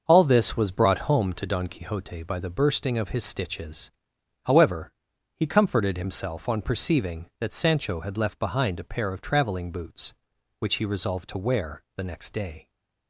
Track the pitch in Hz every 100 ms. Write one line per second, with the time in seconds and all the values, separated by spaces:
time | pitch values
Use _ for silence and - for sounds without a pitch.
0 | - 175 156 123 - - 104 - 104 92
1 | - 143 95 90 92 92 90 - 87 104
2 | - 85 82 92 92 87 143 - 135 117
3 | 107 127 - - - - 80 76 - _
4 | _ _ _ _ - 143 135 87 - _
5 | _ _ _ _ 151 208 208 120 98 90
6 | 95 - 92 82 - 110 - 120 - 156
7 | 92 82 85 _ 110 - 165 156 - 85
8 | 92 98 107 - 98 117 120 90 - -
9 | 104 95 - 147 120 92 87 87 80 -
10 | - - _ _ _ _ 107 - 104 101
11 | 104 92 - 98 104 123 78 78 _ -
12 | 92 82 - 107 95 78 _ _ _ _